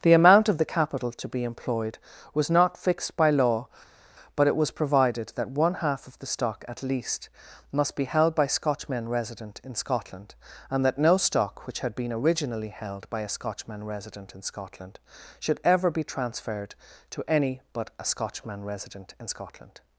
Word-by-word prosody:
The 170 - +9
amount 190 +6 +10
of 200 - +3
the 160 - +3
capital 145 -7 -1
to 120 - -8
be 125 -1 -3
employed 115 -2 -4 0.3
was 150 0 +1
not 175 +2 +5
fixed 180 -1 -1
by 160 -2 +5
law; 125 -5 +3 0.7
but 145 0 +5
it - - +3
was 155 -1 +1
provided 130 -6 +2
that - - -3
one 165 +6 +2
half 140 -5 -2
of 130 - -18
the 135 - -12
stock 120 -5 -2
at 120 - -9
least 130 -2 -3 0.4
must 145 0 0
be 140 - -1
held 155 +4 +3
by 150 -3 +4
Scotchmen 135 -5 -1
resident 115 -2 -5
in 130 -2 -11
Scotland, 105 -5 -4 0.4
and 135 0 +1
that 130 +1 +1
no 165 +5 +6
stock 190 - +1
which - - -6
had - - -3
been 120 0 -4
originally 120 -5 0
held 100 -2 -10
by 110 - -3
a 105 - -5
Scotchman 105 +1 -6
resident 105 -2 -9
in 95 - -15
Scotland 95 -1 -10 0.4
should 155 - -1
ever 180 0 +5
be 160 -1 -2
transferred 110 -6 -5 0.3
to - - -6
any 140 -4 +2
but - - -5
a - - -10
Scotchman 100 -1 -4
resident 100 -2 -9
in - - -13
Scotland. - - -10
130 Hz, 180 wpm, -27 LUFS, 110-155 Hz, 0.7 s, amount